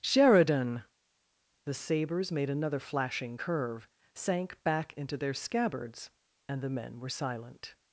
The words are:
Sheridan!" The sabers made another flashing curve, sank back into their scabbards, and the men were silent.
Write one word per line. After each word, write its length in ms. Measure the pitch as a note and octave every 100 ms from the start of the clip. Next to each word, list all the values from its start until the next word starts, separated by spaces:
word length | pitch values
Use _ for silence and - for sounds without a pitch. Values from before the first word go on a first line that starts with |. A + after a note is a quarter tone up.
Sheridan!" 800 | - B3+ C#4 G3 D#3+ C#3+ B2 A#2 - _ _ _ _ _ _ _
The 80 | -
sabers 580 | C3+ - D#3 D#3 E3+ F#3+
made 180 | D#3 C#3
another 300 | C#3+ D3+ C#3
flashing 580 | - C#3+ B2+ - B2
curve, 540 | A#2+ - E3 B2 A#2 - _ _
sank 480 | - - F3+ F#3 -
back 300 | E3 D#3 D#3
into 220 | - C#3 C#3
their 180 | C#3+
scabbards, 760 | C3 - A#3 A#3 C3 A#2+ - - _ _ _ -
and 140 | C#3
the 80 | C3+
men 300 | C3 A#2 A#2+
were 100 | B2
silent. 680 | - C3+ A#2 A#2+ - - - _